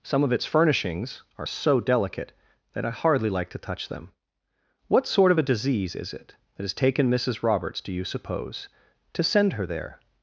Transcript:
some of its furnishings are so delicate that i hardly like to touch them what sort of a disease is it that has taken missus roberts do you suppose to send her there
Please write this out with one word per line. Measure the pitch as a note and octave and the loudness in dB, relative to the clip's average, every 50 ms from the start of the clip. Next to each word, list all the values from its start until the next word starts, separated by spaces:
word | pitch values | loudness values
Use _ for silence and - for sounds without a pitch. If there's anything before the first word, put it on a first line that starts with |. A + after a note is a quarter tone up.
| _ | _
some | - - C#3 D3 | 0 2 2 4
of | B2+ | 2
its | B2 A2+ - | 2 0 -2
furnishings | - - D3+ E3 D#3+ C#3 - - F#2 D#2+ E2+ A2 C3 - - _ _ _ | 2 4 4 4 4 4 2 -2 -2 -4 -4 -6 -8 -10 -16 _ _ _
are | - - | -10 -10
so | - - - - D3+ C#3 B2 | -10 -8 -2 2 2 2 4
delicate | - - B2+ A#2+ G2+ F#2+ - - - - _ _ _ _ _ _ _ _ | 4 2 2 2 2 -2 -4 -8 -10 -10 _ _ _ _ _ _ _ _
that | _ A2+ A2+ | _ -6 -6
i | A#2 | -6
hardly | A2+ - - E3 D3+ B2 A2 G#2+ | -6 0 2 2 2 4 2 0
like | F#2+ F#2 F2+ - | 0 -2 -2 -4
to | - - | -8 -12
touch | - - F#2 - - - | -8 -8 -8 -8 -8 -10
them | - - E2+ F2+ _ _ _ _ _ _ _ _ _ _ _ _ _ _ _ _ | -10 -12 -12 -16 _ _ _ _ _ _ _ _ _ _ _ _ _ _ _ _
what | F#3+ B3+ C4 | 2 2 2
sort | - - - F#3+ F#3 | 2 4 4 6 6
of | F3+ D#3+ | 6 4
a | |
disease | C#3 C3+ B2 G#2 A#2 C#3 C3 G#2+ F#2+ F2 - | 4 2 0 0 0 0 0 0 -2 -4 -6
is | F#2+ - - | -8 -8 -8
it | - - - - - _ _ _ _ | -12 -14 -14 -18 -20 _ _ _ _
that | - G2 | -8 -8
has | G2 - | -8 -2
taken | - B2+ C3+ C3+ - C3+ B2 | 2 2 2 4 2 2 2
missus | B2 B2+ - B2+ A#2 - - | 2 0 0 -2 -4 0 0
roberts | A2+ G#2+ F2+ D#2+ - - - | 0 0 0 -2 -6 -8 -8
do | _ - | _ -6
you | F#2 F2+ F2+ | -6 -4 -4
suppose | - - - - - F#2 - B1+ - - - - - _ _ _ _ _ _ _ _ _ | -6 -6 -8 -6 -6 -6 -6 -6 -8 -10 -12 -16 -18 _ _ _ _ _ _ _ _ _
to | - E3 | -4 -4
send | - - G#3 G3+ G3+ C3+ | 2 2 2 2 2 0
her | G#2+ F#2+ | -2 -4
there | E2 E2+ D#2+ - - - _ _ _ _ _ | -4 -4 -6 -6 -10 -14 _ _ _ _ _